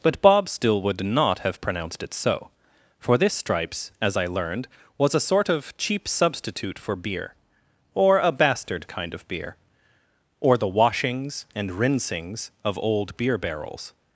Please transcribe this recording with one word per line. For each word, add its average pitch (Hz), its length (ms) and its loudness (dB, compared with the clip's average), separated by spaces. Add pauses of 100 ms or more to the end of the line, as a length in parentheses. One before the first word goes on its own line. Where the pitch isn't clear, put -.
But - 180 2
Bob 196 280 6
Still 107 320 2
would 95 240 0
not 110 340 0
have - 220 -4
pronounced 85 400 -4
it - 120 -10
so; - 360 -2 (480)
for 123 200 2
this 202 160 2
stripes, - 580 -4 (100)
as 101 160 0
I 92 80 0
learned, 90 420 -4 (300)
was 139 160 2
a 160 60 2
sort 196 280 2
of 156 300 -4
cheap - 300 -4
substitute - 720 -2
for - 160 -4
beer; 87 400 -8 (580)
or 190 260 6
a 175 120 4
bastard 131 560 0
kind 85 260 -8
of - 140 -14
beer; - 300 -8 (840)
or 127 180 6
the 107 100 0
washings 123 840 0
and 101 200 -4
rinsings 107 760 -2 (140)
of 101 140 -2
old 104 380 -2
beer 120 200 0
barrels. - 560 -8 (220)